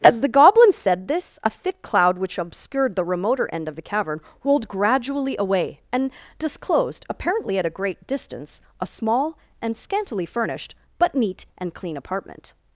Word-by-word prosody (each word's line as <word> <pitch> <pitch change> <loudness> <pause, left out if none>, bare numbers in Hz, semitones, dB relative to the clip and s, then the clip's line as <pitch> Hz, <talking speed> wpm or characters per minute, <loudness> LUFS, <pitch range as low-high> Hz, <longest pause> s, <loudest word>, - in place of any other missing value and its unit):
'As 230 - +8
the 280 - +3
goblin 385 - +10
said 185 - 0
this, 345 +5 -3
a - - +3
thick 375 0 -6
cloud 180 0 +4
which 185 0 -4
obscured 260 +10 -2
the 185 - +1
remoter 185 +9 0
end 160 -1 -5
of 155 - -7
the 160 - -12
cavern 200 -7 -2 0.2
rolled 280 -4 +2
gradually 265 +7 0
away, 190 -6 -1
and 260 +2 0 0.3
disclosed, 320 +10 -1
apparently 355 - -2
at 180 - -1
a - - -1
great 180 +1 -5
distance, 275 +1 -4 0.2
a - - -3
small 260 +8 -1 0.2
and 230 0 -3
scantily 385 - -2
furnished, 230 +6 -4 0.2
but 350 - +3
neat 215 -9 -1
and 180 -2 -7
clean 170 -5 -7
apartment. 185 +8 -8
225 Hz, 170 wpm, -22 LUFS, 180-280 Hz, 0.3 s, goblin